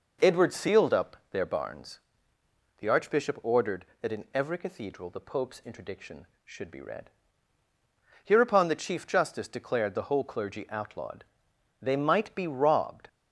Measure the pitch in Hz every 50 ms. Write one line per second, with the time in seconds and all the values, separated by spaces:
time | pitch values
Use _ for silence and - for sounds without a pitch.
0 | _ _ _ _ 156 185 170 175 180 - - - - - 202 220 185 127 117 95
1 | 87 - - - _ _ - 95 90 85 - 80 64 52 65 71 65 - - _
2 | _ _ _ _ _ _ _ _ _ _ _ _ _ _ _ _ - 104 120 156
3 | - - - 147 - - - - - 117 117 123 110 107 95 90 - _ _ _
4 | - 110 110 104 - _ - 135 139 151 170 175 - 185 180 - 113 95 90 -
5 | 92 90 - 95 _ - - 143 131 123 - - _ 127 110 - 95 - 95 -
6 | - - 82 73 95 _ _ _ _ - - - - 85 - 67 69 - 57 -
7 | - - _ _ _ _ _ _ _ _ _ _ _ _ _ _ _ _ _ _
8 | _ _ - - _ - 196 226 247 240 214 196 180 165 151 - - - 185 151
9 | - - - 190 160 - - 117 104 - - 123 - - 131 120 107 101 98 110
10 | 98 - 143 139 131 - - 117 107 98 98 107 - - 107 107 104 - - 87
11 | 67 - - 107 - _ _ _ _ _ _ _ _ _ _ _ 107 127 135 139
12 | 147 151 165 208 220 - _ - 185 165 139 127 139 151 156 117 - - - -
13 | - - _ _ _ _